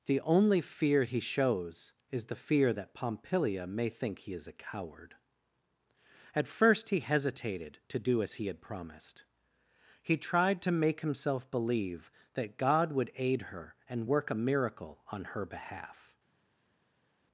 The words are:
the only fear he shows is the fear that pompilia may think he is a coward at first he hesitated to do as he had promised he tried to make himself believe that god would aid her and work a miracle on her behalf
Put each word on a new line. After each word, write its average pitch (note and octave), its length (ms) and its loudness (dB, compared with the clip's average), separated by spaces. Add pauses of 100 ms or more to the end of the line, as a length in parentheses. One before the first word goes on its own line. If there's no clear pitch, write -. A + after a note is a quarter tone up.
the C#3 160 2
only F#3+ 400 6
fear C#3+ 420 2
he B2+ 160 0
shows G#2 720 0 (180)
is A#2+ 140 -4
the A#2+ 100 -6
fear C#3 380 4
that G2 220 -8
pompilia A2 720 -2
may A2 200 -2
think G#2+ 320 -4
he G2 140 -8
is E2+ 140 -8
a E2 60 -16
coward E2 640 -10 (1160)
at D3 140 0
first A3+ 420 4
he F3+ 120 0
hesitated A#2+ 800 -2 (100)
to - 100 -4
do A2+ 220 2
as G2 120 -4
he G2+ 140 -4
had F2 140 -6
promised - 640 -14 (760)
he E3 140 0
tried F3+ 460 2
to F3+ 100 0
make D#3 300 2
himself C#3 500 -2
believe A2+ 600 -2 (220)
that A2 240 -6
god D#3 360 2
would B2+ 220 0
aid B2+ 280 0
her E2+ 320 -14 (140)
and A#2 180 -4
work C#3 240 0
a A2 60 0
miracle A2+ 720 -2
on G2 160 -8
her G2+ 200 -6
behalf - 680 -14 (1200)